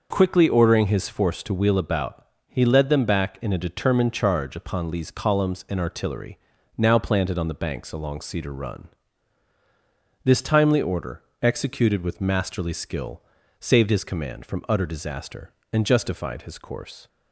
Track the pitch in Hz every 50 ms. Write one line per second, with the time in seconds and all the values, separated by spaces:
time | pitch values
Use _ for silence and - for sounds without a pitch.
0 | _ _ - - 190 180 - 180 170 147 - 120 117 113 113 110 107 92 107 98
1 | - - - - 101 87 82 - - - 98 90 101 101 98 95 82 - 85 78
2 | 67 53 - - _ _ _ _ _ _ _ 127 127 120 123 135 139 135 147 143
3 | 123 104 101 98 95 95 - - - 104 95 87 87 85 _ - - 131 127 123
4 | 120 120 - - - 101 90 80 69 65 - - _ - - 92 85 82 82 85
5 | 80 - - - - 110 101 98 98 92 92 - - _ 101 92 87 82 _ -
6 | - 82 65 55 50 - - _ _ _ _ _ _ _ _ - 110 113 117 113
7 | - - 113 98 95 90 90 87 82 80 76 - 87 80 69 60 - - - 78
8 | 78 73 73 73 - - - 85 71 71 69 67 69 60 50 50 - - _ _
9 | _ _ _ _ _ _ _ _ _ _ _ _ _ _ _ _ _ _ _ _
10 | _ _ _ _ _ 131 127 - - - 156 151 151 151 151 151 90 82 92 85
11 | 78 65 60 - _ _ _ _ - 120 - - - 127 - - 120 110 101 95
12 | 85 87 - - 98 95 95 95 92 - - - 85 85 80 - - _ - 73
13 | 64 58 60 - _ _ _ _ _ _ _ _ - - 123 120 110 101 110 95
14 | - - 98 82 76 65 57 57 - - - - - - 110 95 92 76 80 76
15 | - 80 67 67 - - - 52 - - _ _ _ _ - 110 107 - 131 113
16 | - - 90 - - 67 60 - - - 80 - - - - 50 50 - - -
17 | - _ _ _ _ _